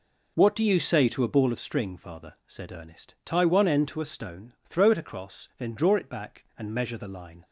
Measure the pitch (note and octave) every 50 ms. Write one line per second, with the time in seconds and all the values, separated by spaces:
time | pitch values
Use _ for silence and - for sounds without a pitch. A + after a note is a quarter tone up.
0 | _ _ _ _ _ _ _ D#3+ F#3+ G3+ G#3 - A3 G#3+ G3 E3+ - - - D#3
1 | C3+ A#2 - - B2 G#2+ - C#3+ C3 B2 A#2+ - - - - C#3+ A2 F#2+ F2+ F2
2 | _ F#2 E2 D#2+ - D#2 - _ _ _ - - F#2+ E2+ F#2 E2 D#2+ E2 E2 -
3 | - - _ _ _ - E3 F3 F3+ E3+ E3+ G3 G#3 F3+ D3 C#3+ D3 C#3+ - D#3
4 | D#3+ - - - A2+ F#2 E2+ F#2 G#2+ A#2+ _ _ _ _ - E3 G3 A3 A3 E3+
5 | D#3 - - G2 F#2+ F#2+ - - - _ _ _ B2 A#2 A2+ G#2+ D3+ F#3 G#3+ F#3+
6 | - _ B2 A2 G#2 - _ - _ _ _ - A2+ G#2 A2 B2 B2 A#2+ A#2+ G#2
7 | G#2 G2 G2 F#2 F2 F2 E2 E2+ F2 _